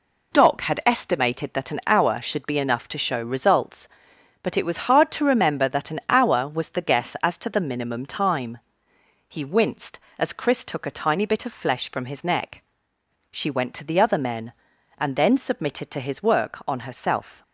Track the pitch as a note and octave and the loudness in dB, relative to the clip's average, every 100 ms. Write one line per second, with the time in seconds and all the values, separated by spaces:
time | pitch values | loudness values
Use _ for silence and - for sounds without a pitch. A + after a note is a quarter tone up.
0 | _ _ _ D4 G3 - - D3+ - A#3+ | _ _ _ 4 4 4 -4 0 0 0
1 | - E3 B2 A#2+ C#3+ C3+ - D3 - G#3+ | -2 0 0 -2 -4 -4 -4 -6 2 4
2 | C3+ A2+ - D3 - D3 C#3 A#2+ - - | 4 0 -4 -6 -2 -2 0 -2 -2 -6
3 | - A#2+ A#2 C3 G3+ D#3+ - - - _ | -4 -4 -4 0 4 4 2 -10 -12 _
4 | _ _ _ _ F#3 - E3+ E3+ - C4+ | _ _ _ _ -4 -2 -2 -4 4 4
5 | D4+ - D4 B3 E3 C#3+ C3+ C#3+ - D#3+ | 4 2 2 4 2 2 0 0 -4 -6
6 | - D#3+ A#3+ B2 C#3 D#3 D#3+ - D#3 B2 | 2 2 4 2 0 -4 -2 -2 0 0
7 | - - F3 - A3+ G#3 D#3+ B2 A#2+ A#2+ | 0 -2 -2 -2 -2 -2 -2 -4 -4 -6
8 | C3+ - G3 D#3 A#2+ A#2+ _ _ _ _ | -8 -2 0 0 -4 -12 _ _ _ _
9 | _ _ _ D#3+ C#3 G3 F#3 - - - | _ _ _ -10 0 2 2 -2 -10 -10
10 | _ - E3 - - B3 - - D3+ - | _ -4 -4 0 0 0 -2 -6 -8 -2
11 | D#3 D#3+ G#3 A3 - - D3+ B2+ - C3+ | 0 0 0 -2 -4 -4 -2 -2 -4 -6
12 | B2+ C#3 F3 D#3 - - _ _ _ _ | -8 -6 -2 -2 -4 -16 _ _ _ _
13 | _ _ _ - D#3+ C3 B2 - C#3+ E3 | _ _ _ -6 -4 -2 -4 -6 -2 2
14 | A3+ E3+ B2+ A2+ A2+ _ _ _ _ _ | 4 2 -2 -6 -10 _ _ _ _ _
15 | D3 C3+ D#3+ C4 - - D3+ - - D3 | -2 2 4 4 0 -2 -2 -4 -8 -6
16 | B2+ C3+ G#3+ E3 A2 - - B2+ A#2 - | -6 -2 0 2 0 -6 -6 -6 -6 -4
17 | F#3 A#2 - - _ | -2 -2 -4 -20 _